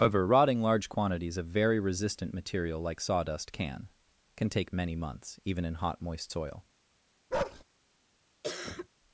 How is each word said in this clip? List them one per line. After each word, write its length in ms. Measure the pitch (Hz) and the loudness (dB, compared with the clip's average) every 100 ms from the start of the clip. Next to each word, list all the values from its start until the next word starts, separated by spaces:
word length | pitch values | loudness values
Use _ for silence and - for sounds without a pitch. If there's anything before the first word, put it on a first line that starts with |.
However, 240 | 120 98 | 6 4
rotting 380 | 92 127 147 120 | 6 6 6 4
large 260 | 110 110 - | 4 2 2
quantities 480 | - 101 87 85 87 | 0 0 0 -2 -4
of 80 | |
very 340 | 82 95 110 110 | 0 4 4 4
resistant 540 | 98 92 104 - 90 | 2 0 -2 -2 -6
material 480 | 92 - 95 85 80 | -6 -4 -2 -2 -2
like 180 | 85 82 | -4 -4
sawdust 520 | - 92 80 76 - | 0 0 0 -4 -6
can 360 | - 76 65 - _ _ _ _ | -6 -6 -6 -12 _ _ _ _
can 140 | - 110 | -4 0
take 240 | 107 90 | 0 -2
many 220 | 90 87 | -2 -2
months, 440 | 82 80 57 - - | -2 -4 -6 -14 -8
even 180 | 98 90 | -4 -2
in 120 | 82 | -2
hot, 260 | 82 85 - | -2 -2 -2
moist 320 | 85 82 - | -6 -6 -6
soil. 320 | 85 76 - _ _ _ _ _ _ _ 571 539 - - _ _ _ _ _ _ _ - - 349 - - _ _ | -6 -6 -8 _ _ _ _ _ _ _ -4 -4 -8 -20 _ _ _ _ _ _ _ -8 -8 -10 -10 -14 _ _